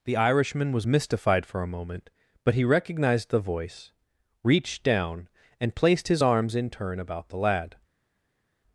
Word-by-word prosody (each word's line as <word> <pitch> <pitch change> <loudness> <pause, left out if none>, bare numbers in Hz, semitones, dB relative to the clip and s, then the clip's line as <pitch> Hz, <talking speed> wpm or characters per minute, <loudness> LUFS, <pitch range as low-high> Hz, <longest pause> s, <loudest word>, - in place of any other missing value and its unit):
The 125 - -1
Irishman 140 +5 +2
was 115 -3 -2
mystified 115 -8 +2
for 95 - -6
a 90 - -5
moment, 90 0 -10 0.3
but 120 - +3
he 130 0 +2
recognized 145 - +2
the 115 - +2
voice, 85 -3 -8 0.5
reached 145 +10 +2
down, 90 -9 0 0.3
and 120 -2 -3
placed 170 +2 +3
his 165 -6 +3
arms 115 -3 +3
in 120 0 -2
turn 95 -4 -7
about 85 -1 -9
the 90 - -10
lad. 95 -5 -1
115 Hz, 160 wpm, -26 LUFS, 90-130 Hz, 0.5 s, but